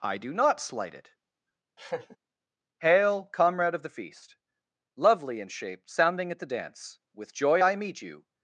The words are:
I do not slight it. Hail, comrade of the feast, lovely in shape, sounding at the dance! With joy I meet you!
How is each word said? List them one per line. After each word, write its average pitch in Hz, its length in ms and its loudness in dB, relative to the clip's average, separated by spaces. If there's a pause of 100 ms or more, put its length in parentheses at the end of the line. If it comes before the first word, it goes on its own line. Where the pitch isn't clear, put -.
I 101 140 -2
do 120 160 -10
not 254 260 2
slight 101 360 -8
it. - 180 -20 (1700)
Hail, 196 460 4
comrade 175 500 2
of 151 60 -8
the 160 80 -12
feast, - 480 -16 (580)
lovely 143 460 2
in 95 80 -12
shape, 92 400 -10
sounding 175 420 0
at 170 80 -10
the 175 60 -10
dance! 110 540 -8 (120)
With 104 200 -16
joy 156 320 4
I 190 140 4
meet 202 260 -10
you! 76 240 -16 (180)